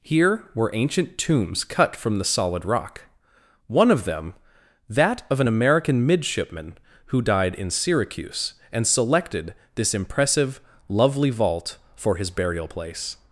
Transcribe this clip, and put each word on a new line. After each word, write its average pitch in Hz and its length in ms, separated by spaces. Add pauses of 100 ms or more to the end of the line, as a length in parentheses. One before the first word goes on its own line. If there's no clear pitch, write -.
Here 180 540
were 113 180
ancient 139 440
tombs 101 460
cut - 320
from 107 220
the 95 80
solid 90 400
rock - 400 (680)
one 190 180
of 139 140
them 80 300 (560)
that 160 400
of 131 100
an 135 80
American 123 580
midshipman 104 720 (300)
who 127 160
died 95 320
in 92 160
Syracuse - 840 (180)
and 117 160
selected 117 680 (220)
this - 180
impressive 135 680 (280)
lovely 139 420
vault 98 480 (160)
for 98 220
his 90 160
burial 85 360
place. 82 520 (140)